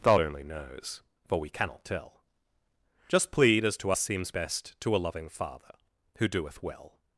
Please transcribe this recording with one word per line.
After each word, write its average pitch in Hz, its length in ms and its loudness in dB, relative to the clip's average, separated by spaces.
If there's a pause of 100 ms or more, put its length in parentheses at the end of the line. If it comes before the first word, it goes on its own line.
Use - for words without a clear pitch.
God 104 200 8
only 73 240 -2
knows, 71 580 -12 (260)
for 87 120 0
we 78 100 -6
cannot - 340 -6
tell. - 400 -10 (840)
Just - 220 2
plead 110 340 6
as 104 120 2
to 98 140 -2
us 95 120 2
seems 92 300 -4
best - 520 -6
To 110 160 0
a - 20 4
loving 85 300 -4
Father, - 440 -8 (460)
who 113 80 2
doeth 87 360 -4
well. - 360 -12 (200)